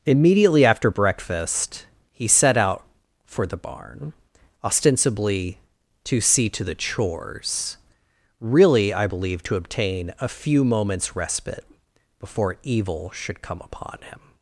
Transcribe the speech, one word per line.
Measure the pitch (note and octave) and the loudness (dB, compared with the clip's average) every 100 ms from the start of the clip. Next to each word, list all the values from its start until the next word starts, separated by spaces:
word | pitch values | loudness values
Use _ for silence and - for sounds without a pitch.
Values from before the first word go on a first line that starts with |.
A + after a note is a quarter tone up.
Immediately | - C#3 E3 G3 G3+ D#3 | 4 6 6 6 6 6
after | B2 A2 A#2 | 6 6 2
breakfast, | G2+ G2+ - - F2 E2+ - - - - _ _ | 2 0 0 -6 -6 -4 -6 -6 -10 -20 _ _
he | _ A2+ | _ 0
set | - C#3 A#2+ | 4 4 4
out | G2 F#2+ _ _ _ _ _ | 2 -2 _ _ _ _ _
for | - F#2+ | -6 -4
the | F#2 | -6
barn, | - C3 - - D3 - _ _ _ _ | -10 -14 -16 -14 -14 -14 _ _ _ _
ostensibly | G#2+ - D3 C3 C3+ G#2 G#2 G2 F#2 - _ _ _ _ - | -4 2 2 2 0 0 -2 -2 -4 -10 _ _ _ _ -4
to | B2 | -2
"see | - - A2 | 2 2 0
to | - | -4
the | F#2 | -6
chores;" | D#2 - - G2+ E2 G2+ G2 - - - - _ _ _ _ _ _ | -6 -6 -4 -4 -4 -10 -12 -8 -8 -8 -12 _ _ _ _ _ _
really, | A2+ C#3 F#3 B2 G2+ | 2 6 6 6 2
I | F#2+ G#2 | 0 -2
believe, | F2+ F#2 F2+ | -2 -4 -4
to | - G2 | -4 -4
obtain | F2+ - G2 F#2 E2+ - | -4 -4 -4 -4 -8 -8
a | B2+ | -8
few | - D3+ C#3+ | -6 0 2
moments' | C3 A2+ G2+ F#2 - F#2 | 2 2 0 -4 -6 -6
respite, | E2 - - F#2 _ _ _ _ _ _ | -6 -6 -8 -12 _ _ _ _ _ _
before | G#2 - G2 - | -10 -4 -4 -4
evil | C#3 A2+ G2 D#2+ E2+ | -4 -2 -2 -6 -8
should | - - - | -10 -10 -12
come | - F2+ | -12 -12
upon | - - - - | -12 -14 -14 -14
him. | - - _ _ | -18 -20 _ _